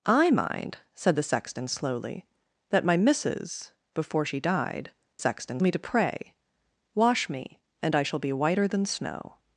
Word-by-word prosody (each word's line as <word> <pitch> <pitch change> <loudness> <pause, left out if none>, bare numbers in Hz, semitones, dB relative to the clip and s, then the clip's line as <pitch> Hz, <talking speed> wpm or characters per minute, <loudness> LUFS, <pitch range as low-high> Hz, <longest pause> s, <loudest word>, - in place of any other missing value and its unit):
'I 320 +5 +6
mind,' - - 0 0.2
said 180 -5 +3
the 150 - +1
sexton 125 -3 -3
slowly, 125 - -4 0.4
'that 195 -4 +3
my 175 -1 +5
missus, 285 +10 +1 0.2
before 155 -1 -1
she 140 -2 -3
died, - - -2 0.3
sexton 125 - -3
me 185 -1 +5
to 175 - -1
pray, - - -1 0.6
"Wash 235 -1 +4
me, 135 -4 -9 0.2
and 160 -1 +1
I 145 - +5
shall 150 +2 -2
be 140 -1 -2
whiter 165 +9 +2
than 200 0 0
snow." 210 - -5
160 Hz, 155 wpm, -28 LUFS, 140-200 Hz, 0.6 s, I